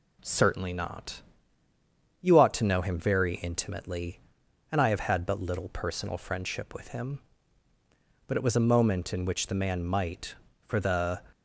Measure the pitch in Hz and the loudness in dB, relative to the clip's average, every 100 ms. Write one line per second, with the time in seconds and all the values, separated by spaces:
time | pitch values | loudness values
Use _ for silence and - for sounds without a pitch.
0 | _ _ - - 107 - 92 90 87 - | _ _ -8 2 2 2 -6 -4 -6 -8
1 | - - - _ _ _ _ _ _ _ | -12 -14 -18 _ _ _ _ _ _ _
2 | _ _ 180 165 117 - 107 92 87 87 | _ _ 6 8 8 4 2 2 0 -2
3 | 104 98 90 90 87 85 - 95 - 87 | 0 2 0 -2 -4 -6 -6 -10 -6 -6
4 | 87 - - _ _ _ _ 151 120 101 | -6 -10 -20 _ _ _ _ 0 2 0
5 | - 90 90 98 90 90 92 - 87 - | 0 0 0 -4 -2 -4 -6 -6 -6 -6
6 | 98 92 - 92 92 - 104 - - 123 | -6 -8 -6 -6 -4 -8 -10 -14 -10 -8
7 | 127 143 _ _ _ _ _ _ _ _ | -8 -10 _ _ _ _ _ _ _ _
8 | _ _ - 123 117 117 117 120 113 92 | _ _ -4 0 2 2 4 6 4 2
9 | 87 95 90 90 - 98 95 90 87 98 | -2 -4 -2 -2 -2 -2 -2 -2 -2 -2
10 | 87 87 - - - _ _ 110 95 90 | -2 -6 -14 -16 -20 _ _ -2 0 0
11 | 87 90 - _ | 0 -4 -10 _